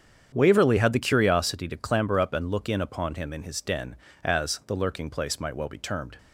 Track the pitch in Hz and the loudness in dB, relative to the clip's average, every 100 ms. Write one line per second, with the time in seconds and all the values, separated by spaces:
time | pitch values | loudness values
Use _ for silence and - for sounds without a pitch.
0 | _ _ _ 120 151 202 147 107 117 123 | _ _ _ 4 6 6 6 6 4 2
1 | - 131 104 87 - 92 87 82 - 113 | 2 4 6 4 2 -6 -8 -8 -2 0
2 | 104 98 92 80 87 101 - 101 87 - | 2 0 0 -2 -2 -4 -2 -2 -4 -4
3 | 85 78 76 78 87 73 - 80 62 60 | -6 -6 -8 -8 -10 -8 -4 -4 -6 -14
4 | - - - 82 76 - - 98 92 - | -20 -8 -2 -2 -2 -6 -6 -2 -2 -4
5 | 80 - 73 - 80 67 73 - - 92 | -8 -6 -6 -6 -6 -6 -8 -8 -8 -8
6 | 64 - _ | -8 -16 _